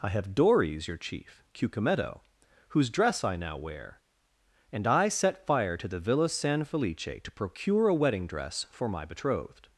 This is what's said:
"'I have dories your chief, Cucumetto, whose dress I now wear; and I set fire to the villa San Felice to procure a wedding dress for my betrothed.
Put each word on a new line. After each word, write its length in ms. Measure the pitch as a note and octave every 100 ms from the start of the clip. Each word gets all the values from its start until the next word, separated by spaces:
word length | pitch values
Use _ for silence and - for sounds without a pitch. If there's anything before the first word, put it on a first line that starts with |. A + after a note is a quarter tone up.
"'I 60 | G2+
have 260 | G#2 G2
dories 520 | G2 F3+ A#3 E2+ D#2 D#2
your 100 | E2+
chief, 460 | - F#2 - - _
Cucumetto, 680 | - A#2+ - A#2 F3+ - - _ _ _ _ _
whose 200 | D#3 B2+
dress 340 | E3+ A#3 -
I 120 | G#2+
now 220 | F2 E2 D2
wear; 440 | D#2 D2+ G1+ - _ _ _ _ _ _ _
and 160 | G#2+ G#2+
I 220 | C#3+ G#3
set 360 | - F#3+ F#3
fire 320 | - C#3+ G2
to 140 | E2+ G2
the 100 | F#2
villa 300 | F2+ C3+ D#3+
San 340 | - D3 D3
Felice 580 | D3 D#3+ G#2+ D#2 - -
to 100 | -
procure 540 | - G2 - - G#3 A3
a 60 |
wedding 300 | E3 C#3+ G2+
dress 420 | F2 D2+ C#2 - -
for 180 | - A#2
my 160 | E2+
betrothed. 600 | D2+ E2 C#3 G2+ - - -